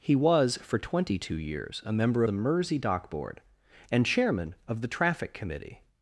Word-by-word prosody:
He 150 - +4
was 140 -4 +5
for 115 - -2
twenty 110 - -1
two 80 - -5
years 75 -1 -7
a 110 - -4
member 115 +2 +3
the 110 - +2
Mersey 155 - +1
Dock 90 -8 -2
Board, - - -8 0.5
and 120 0 +4
chairman 95 - +2
of 115 -1 -4
the 125 - -4
Traffic 170 +4 0
Committee. - - -10
120 Hz, 180 wpm, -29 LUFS, 105-160 Hz, 0.5 s, was